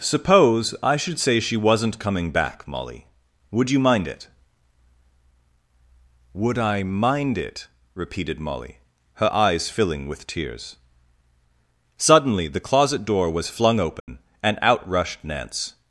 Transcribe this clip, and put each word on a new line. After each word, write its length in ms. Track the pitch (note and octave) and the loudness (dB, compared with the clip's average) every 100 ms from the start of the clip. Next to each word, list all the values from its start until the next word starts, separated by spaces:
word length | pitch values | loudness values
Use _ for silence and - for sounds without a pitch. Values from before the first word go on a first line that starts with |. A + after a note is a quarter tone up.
"Suppose 720 | - D3+ - G3 C3+ A2+ A2+ - | -2 -2 4 6 6 4 -2 -2
I 160 | C3 D3 | -2 -2
should 220 | - D#3+ | -4 -2
say 200 | - A#2 | 0 0
she 160 | - | 0
wasn't 440 | A2+ G#2+ A2 A2+ G#2 | 0 2 4 0 -2
coming 320 | G#2 F#2 F2 | -4 -2 0
back, 360 | E2 C#2+ - - | 0 -2 -6 -10
Molly? 380 | C2 B1 A#1 _ _ _ _ _ | -10 -10 -14 _ _ _ _ _
Would 180 | G#2+ B2+ | -2 0
you 100 | C#3 | 2
mind 280 | C3 A#2 D#2 | 4 2 0
it?" 220 | - - _ _ _ _ _ _ _ _ _ _ _ _ _ _ _ _ _ _ _ _ | -8 -18 _ _ _ _ _ _ _ _ _ _ _ _ _ _ _ _ _ _ _ _
"Would 240 | F2+ A2+ B2 | -4 -2 0
I 240 | A2 G2+ | 0 -2
mind 560 | F#2+ G2 A#2+ C#3+ C#3+ G2+ | -2 -2 0 0 -2 -4
it?" 300 | A#1+ - - _ _ | -6 -12 -20 _ _
repeated 460 | - E2+ - D#2 D2+ | -10 -8 -6 -6 -6
Molly, 400 | D2+ C2 A#1+ - _ _ _ - | -6 -8 -12 -20 _ _ _ -2
her 140 | G#2+ | 0
eyes 380 | G#2 G#2 E2+ - | 2 2 2 -2
filling 380 | - G2 D2 C#2 | 0 0 0 -6
with 180 | D2 | -10
tears. 520 | - F2 C#2 A1+ - - _ _ _ _ _ _ _ _ _ _ _ _ | -10 -8 -8 -10 -16 -18 _ _ _ _ _ _ _ _ _ _ _ _
Suddenly 500 | - D#3 C3+ G2+ D#2+ | 6 6 6 0 -2
the 200 | D#2+ - | -6 0
closet 380 | C3+ C#3+ B2+ | 2 2 0
door 240 | G#2+ G2 E2+ | -2 0 0
was 220 | E2 D#2+ | -2 -6
flung 280 | - A#2 A2+ | 2 2 4
open 380 | E2 - - A#1+ _ _ | 0 -4 -16 -20 _ _
and 160 | G#2+ G#2 | -4 2
out 260 | A2+ B2 F2+ | 2 2 2
rushed 340 | F2+ F2 - | -2 -2 -6
Nance. 520 | D#2 C#2+ A1+ - - _ _ | -8 -8 -8 -8 -10 _ _